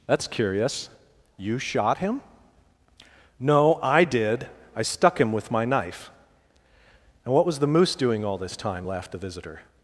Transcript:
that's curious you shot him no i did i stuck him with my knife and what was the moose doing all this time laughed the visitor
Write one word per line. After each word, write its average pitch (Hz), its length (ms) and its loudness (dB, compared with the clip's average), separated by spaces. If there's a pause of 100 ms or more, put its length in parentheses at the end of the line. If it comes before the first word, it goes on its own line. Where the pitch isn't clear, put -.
that's - 200 0
curious 104 600 -2 (480)
you 107 220 -4
shot 120 400 -2
him 220 220 -4 (1160)
no 147 420 4
i 143 220 4
did 120 440 0 (280)
i 113 60 -4
stuck - 380 2
him 117 120 2
with 110 200 -4
my 113 140 0
knife 117 460 -4 (1120)
and 120 80 0
what 160 120 6
was 160 140 -2
the 143 80 2
moose 165 280 4
doing 113 280 0
all 101 140 -2
this 90 200 -10
time 90 300 -6
laughed 92 260 -6
the 95 60 -12
visitor 85 440 -12 (220)